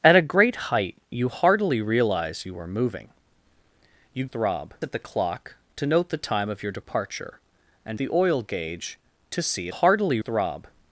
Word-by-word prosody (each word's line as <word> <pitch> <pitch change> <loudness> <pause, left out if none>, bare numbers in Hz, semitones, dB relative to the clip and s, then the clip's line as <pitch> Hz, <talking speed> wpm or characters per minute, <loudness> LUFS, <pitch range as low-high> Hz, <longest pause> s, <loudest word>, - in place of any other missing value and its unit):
At 160 +2 +11
a 185 - +11
great 200 +9 +5
height 95 -4 -1 0.2
you 125 +1 -1
hardly 175 - +4
realize 105 -8 0
you 90 -1 -10
are 85 -1 -10
moving. 115 +6 -3 1.0
You 130 0 -4
throb 120 -4 -3
at - - -6
the - - -3
clock - - -4 0.2
to 145 - -3
note 170 +4 +3
the 160 - -3
time 105 -6 -2
of 100 -1 -7
your 100 - -4
departure, - - -6 0.4
and 110 -1 -8
the 135 - -3
oil 170 -7 +3
gauge 85 -4 -6 0.3
to - - -2
see 90 -1 -1
hardly 175 - +4
throb. 110 - -3
120 Hz, 165 wpm, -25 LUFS, 100-165 Hz, 1.0 s, At